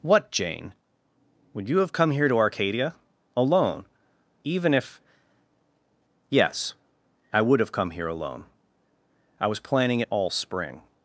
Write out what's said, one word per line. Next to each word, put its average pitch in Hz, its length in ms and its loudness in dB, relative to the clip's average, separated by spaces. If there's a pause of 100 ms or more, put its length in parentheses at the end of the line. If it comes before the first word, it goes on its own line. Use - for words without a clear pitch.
"What, 190 300 2
Jane?" 82 420 -6 (800)
"Would 101 160 -6
you 160 100 0
have 190 120 -2
come 165 200 2
here 143 160 2
to 123 100 4
Arcadia, 110 580 0 (400)
alone, 131 500 2 (580)
even 170 300 0
if" - 280 -2 (1300)
"Yes. - 440 2 (600)
I 110 80 4
would 120 180 4
have 107 120 0
come 92 200 -2
here 85 160 -8
alone. 80 380 -8 (960)
I 104 80 0
was 107 120 -4
planning 123 420 0
it 117 120 -4
all 98 200 -2
spring. 85 520 -8 (220)